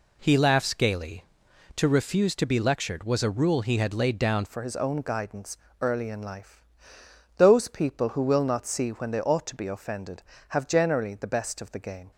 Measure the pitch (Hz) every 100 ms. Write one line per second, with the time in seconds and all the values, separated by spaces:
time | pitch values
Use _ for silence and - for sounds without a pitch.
0 | _ _ - 143 143 135 - - 117 92
1 | 82 90 _ _ _ _ - - 151 139
2 | - 190 196 - 131 123 113 139 - 85
3 | 104 120 113 101 160 156 110 117 110 104
4 | 127 107 110 107 98 117 123 113 135 147
5 | 127 113 104 101 101 - _ _ 127 120
6 | 113 104 101 98 - - _ _ - -
7 | - - _ - 202 233 - - 143 -
8 | 117 139 131 139 139 120 - - 120 110
9 | 117 113 127 160 - - 95 98 - 104
10 | 98 90 - - _ 147 135 165 165 143
11 | 107 101 104 117 - - 104 98 101 92
12 | 95